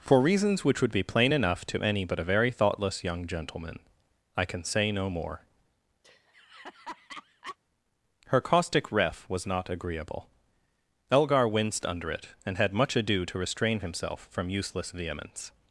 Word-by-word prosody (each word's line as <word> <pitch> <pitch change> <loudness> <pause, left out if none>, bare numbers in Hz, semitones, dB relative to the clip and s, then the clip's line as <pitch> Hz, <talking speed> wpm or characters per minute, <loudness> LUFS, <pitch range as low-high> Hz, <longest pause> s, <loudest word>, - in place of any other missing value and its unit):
"For 135 -2 +7
reasons 195 +6 +3
which 135 -1 +3
would 125 -3 +3
be 100 -3 +1
plain 115 +7 +4
enough 115 - +2
to - - -4
any 105 -2 +1
but 90 0 -4
a 90 - -2
very 105 +7 +3
thoughtless 100 -4 0
young 90 -1 -5
gentleman. 80 -1 -9 0.6
I - - +2
can 90 - -8
say 105 +5 +1
no 95 -1 -2
more." 85 -3 -7 2.8
Her 130 -1 +4
caustic 170 0 +2
ref - - 0
was 90 -1 -4
not 95 -2 -3
agreeable. 85 -3 -7 0.8
Elgar 140 -1 +6
winced 110 -1 0
under 85 -2 -5
it, - - -7
and 95 -2 -5
had 100 -3 +3
much 130 +7 +1
ado 105 -6 +2
to 90 - -7
restrain 110 +5 0
himself 90 -5 -7
from 90 -1 -5
useless 95 -2 -4
vehemence. 85 -4 -9
100 Hz, 155 wpm, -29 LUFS, 90-125 Hz, 2.8 s, For